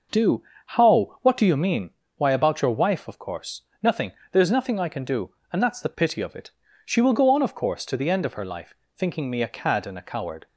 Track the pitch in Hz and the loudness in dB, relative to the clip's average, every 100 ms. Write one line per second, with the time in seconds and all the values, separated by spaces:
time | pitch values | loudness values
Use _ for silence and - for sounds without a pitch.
0 | _ 220 220 117 _ - - - 233 143 | _ 2 2 2 _ -20 -6 4 6 6
1 | 101 - 254 254 202 143 185 135 90 _ | 2 0 0 4 2 2 0 -2 -6 _
2 | _ _ 143 131 156 151 135 113 190 180 | _ _ 0 2 2 2 -2 2 0 0
3 | - - - 87 - - _ _ 226 - | -8 -14 -10 -10 -10 -16 _ _ -2 0
4 | 104 _ _ 190 175 254 - 202 170 139 | -6 _ _ 2 2 0 -2 -4 -4 -6
5 | 127 127 92 _ _ 175 233 - - - | -4 -4 -4 _ _ -2 -2 -2 -8 -2
6 | 123 - 90 - - _ _ _ - - | -2 -2 -8 -8 -18 _ _ _ -2 2
7 | 254 240 262 285 226 - 110 87 - 127 | 2 4 4 4 0 -2 -4 -4 -6 -4
8 | 143 190 156 - 95 87 - _ _ _ | -2 -2 -2 -6 -8 -10 -12 _ _ _
9 | 185 151 135 120 113 - 160 113 98 92 | -4 -4 -6 -4 -4 -4 -2 -2 -2 -12
10 | - 117 90 80 - | -10 -8 -6 -10 -14